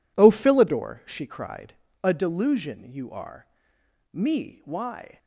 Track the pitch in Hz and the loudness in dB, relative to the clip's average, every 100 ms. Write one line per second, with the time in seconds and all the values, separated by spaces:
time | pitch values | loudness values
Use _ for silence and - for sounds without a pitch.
0 | _ - 214 208 277 269 208 127 107 - | _ 8 8 8 2 4 4 2 -6 -14
1 | - - 147 - 107 - 107 _ _ _ | -16 -12 -12 -12 -12 -12 -18 _ _ _
2 | 190 160 180 170 262 269 151 98 98 135 | -2 0 -2 0 0 0 -4 -12 -14 -12
3 | 123 95 - - _ _ _ _ _ _ | -10 -10 -12 -16 _ _ _ _ _ _
4 | _ 139 247 302 - - - 165 240 92 | _ -4 -2 -2 -6 -16 -12 -8 -8 -12
5 | - - | -18 -20